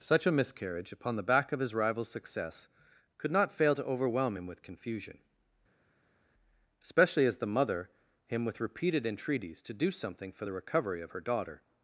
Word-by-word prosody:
Such 160 +2 +4
a 185 - +6
miscarriage, 115 - -1
upon 120 -1 -4
the 105 - -3
back 130 +2 +5
of 150 - -1
his 130 -4 -2
rival's 110 +1 +1
success, 80 -7 -8 0.5
could 150 - -2
not 195 +5 +4
fail 150 -2 +5
to 140 - -5
overwhelm 130 -3 +1
him 90 -1 -8
with 90 - -12
confusion; 105 +3 -9 1.6
especially 170 -6 +6
as 120 - +2
the - - -2
mother 105 -5 +1 0.4
him 115 0 -2
with 110 0 -4
repeated 155 +3 0
entreaties 105 - -3
to 115 - -9
do 165 - +1
something 95 - -8
for 100 +3 -10
the 100 - -4
recovery 90 -2 -1
of 85 - -12
her - - -7
daughter. - - -3
115 Hz, 175 wpm, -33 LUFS, 100-140 Hz, 1.6 s, a